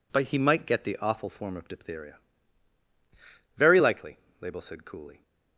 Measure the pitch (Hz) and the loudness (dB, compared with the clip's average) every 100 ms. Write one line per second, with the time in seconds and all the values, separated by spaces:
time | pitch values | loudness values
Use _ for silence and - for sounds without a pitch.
0 | _ 139 135 139 139 160 - 117 - - | _ -2 0 0 2 2 0 -2 -2 -4
1 | 104 110 101 - 104 90 - 92 - 80 | -2 -2 -6 -10 -10 -10 -12 -16 -12 -12
2 | 73 - _ _ _ _ _ _ _ _ | -12 -20 _ _ _ _ _ _ _ _
3 | _ _ - - _ - 151 185 135 - | _ _ -20 -20 _ 2 6 6 4 2
4 | 78 - _ _ 90 85 - 82 - 87 | -10 -20 _ _ -10 -10 -12 -16 -14 -16
5 | 73 71 _ _ _ | -16 -20 _ _ _